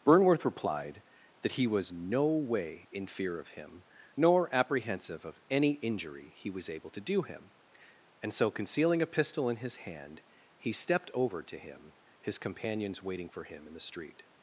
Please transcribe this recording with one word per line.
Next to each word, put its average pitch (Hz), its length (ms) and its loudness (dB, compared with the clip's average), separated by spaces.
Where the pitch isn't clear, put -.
Burnworth 175 420 8
replied 76 580 -2
that - 120 0
he 127 140 2
was 101 240 2
no 113 440 0
way 107 560 -2
in 98 160 -6
fear 90 320 -4
of 73 100 -14
him, 80 360 -16
nor 170 380 4
apprehensive 113 720 0
of 80 240 -12
any 143 240 4
injury 82 600 -6
he - 140 -8
was 92 200 -6
able 80 200 -8
to 104 120 -10
do 185 200 0
him, 78 300 -12
and 107 120 -6
so 110 180 2
concealing 160 500 2
a 160 60 2
pistol 147 420 0
in 117 80 -2
his 120 200 -8
hand, 76 440 -14
he - 140 -4
stepped - 420 -2
over 113 280 0
to - 160 -14
him, 73 380 -16
his - 160 -4
companions 104 640 -4
waiting 92 280 -6
for 85 140 -12
him 76 240 -14
in 76 80 -18
the 82 60 -14
street. - 440 -12